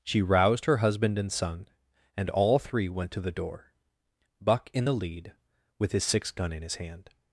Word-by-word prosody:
She 110 - +1
roused 95 +5 +5
her 155 -3 +5
husband 105 -1 +2
and 100 -1 -3
son, 90 +1 -3 0.5
and 95 -2 -2
all 100 +8 +5
three 115 -8 -3
went 90 0 -6
to 100 - -6
the 90 -1 -4
door, 80 - -9 0.7
Buck 110 +3 +2
in 130 0 0
the 140 - +2
lead 85 -8 -6 0.4
with - - -1
his - - +1
six - - +1
gun 85 -3 -5
in 80 0 -9
his 80 - -5
hand. 85 +1 -13
95 Hz, 195 wpm, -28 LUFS, 90-110 Hz, 0.7 s, roused